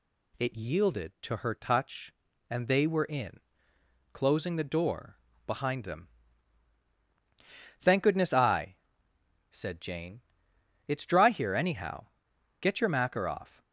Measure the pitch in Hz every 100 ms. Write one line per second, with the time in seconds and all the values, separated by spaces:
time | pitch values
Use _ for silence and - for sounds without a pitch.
0 | _ _ _ _ 120 113 113 170 208 110
1 | 80 _ - 117 117 107 - 123 - -
2 | - _ _ _ _ 120 117 135 156 160
3 | - 147 101 - _ _ _ _ _ _
4 | _ - 135 156 175 170 147 156 165 85
5 | - - _ _ - 107 135 131 98 80
6 | 87 _ _ _ _ _ _ _ _ _
7 | _ _ _ _ - - - _ - 190
8 | 214 190 180 131 120 87 85 - _ _
9 | _ _ _ _ _ - 101 85 - 87
10 | 87 110 _ _ _ _ _ _ - 143
11 | - 175 226 208 107 98 180 117 85 -
12 | - _ _ _ _ _ 185 - 214 139
13 | 123 113 90 73 - - _